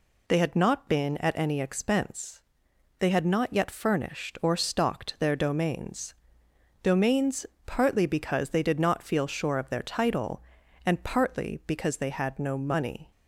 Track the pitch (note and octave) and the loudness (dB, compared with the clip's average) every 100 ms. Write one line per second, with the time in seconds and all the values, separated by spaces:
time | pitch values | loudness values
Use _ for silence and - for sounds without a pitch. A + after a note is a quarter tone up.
0 | _ _ _ E3+ E3+ E3+ F3 C#4+ - D3+ | _ _ _ 2 4 4 4 2 0 0
1 | C#3+ D3 E3 D#3 D#3 C#3+ C3+ - - G#3 | 0 0 -2 0 -2 -2 -4 -6 0 0
2 | - - - - _ _ _ _ _ _ | 0 -8 -14 -16 _ _ _ _ _ _
3 | F#3 F#3 E3+ G3+ B3+ G3 F#3+ - A3 F#3 | 2 2 2 0 0 0 -2 -2 0 0
4 | - - - - E3 E3+ - - D3+ - | -2 -10 -12 -2 0 0 0 2 0 0
5 | - - D3+ C#3+ D3 D3 E3 - - - | -12 -2 0 2 0 0 0 -2 -8 -10
6 | - - _ _ _ _ _ _ F#3 F#3 | -14 -16 _ _ _ _ _ _ 2 4
7 | A3 C4+ C4+ - - _ - - C4+ G#3+ | 4 4 2 -2 -10 _ -6 2 2 4
8 | E3+ D3+ - C#3 C#3 D#3+ D#3+ D3+ E3+ - | 0 0 0 -2 0 0 2 2 2 0
9 | - D#3 C#3+ - D#3 C3+ C3+ B2 - - | 0 0 0 -2 -2 -2 -2 -6 -4 0
10 | A#3 F#3+ G#2 - - - _ - - F3 | 0 0 -4 -8 -12 -20 _ -6 -2 0
11 | - B3 C4 - - - - D#3 D#3 - | 0 0 0 -2 -6 -8 -6 -2 -2 -2
12 | C3+ - C3+ C3+ C#3 C3+ C#3 D#3 B2+ - | -6 -2 -4 -2 -4 -2 0 0 -2 -6
13 | D#3+ _ | -16 _